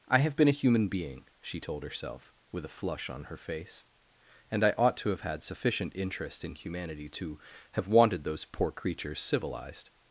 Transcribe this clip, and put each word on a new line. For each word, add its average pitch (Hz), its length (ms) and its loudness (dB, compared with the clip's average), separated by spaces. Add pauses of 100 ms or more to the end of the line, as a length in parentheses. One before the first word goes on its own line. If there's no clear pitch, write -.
"I 131 120 6
have 147 160 2
been 151 120 8
a 139 120 4
human 117 280 4
being," 82 400 -6 (140)
she - 180 -8
told 73 240 -6
herself, 65 500 -8 (180)
with 85 140 -6
a - 100 -12
flush 85 340 -6
on 69 160 -8
her 80 120 -10
face, - 480 -8 (640)
"and 107 140 2
I 107 100 4
ought 120 240 4
to - 120 -2
have 92 120 -2
had 78 220 -6
sufficient 95 520 -2
interest 92 480 -4
in 82 120 -8
humanity 82 540 -8
to 78 300 -8 (340)
have 92 140 -2
wanted 104 360 8
those 78 220 -4
poor - 260 0
creatures 80 500 -4
civilized." 69 680 -4 (180)